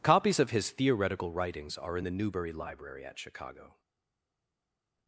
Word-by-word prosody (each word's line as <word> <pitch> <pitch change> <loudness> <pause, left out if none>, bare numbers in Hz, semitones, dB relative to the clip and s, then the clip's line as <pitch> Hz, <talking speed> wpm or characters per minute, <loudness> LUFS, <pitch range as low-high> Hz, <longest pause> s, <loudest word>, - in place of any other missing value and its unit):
Copies 185 +4 +6
of 145 - +5
his 105 -5 0
theoretical 100 -9 +1
writings 85 -4 -5
are 85 - -7
in 90 +1 -3
the 90 - -3
Newberry 90 -3 -3
Library 80 - -11
at - - -14
Chicago. - - -13
95 Hz, 140 wpm, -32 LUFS, 90-130 Hz, -, Copies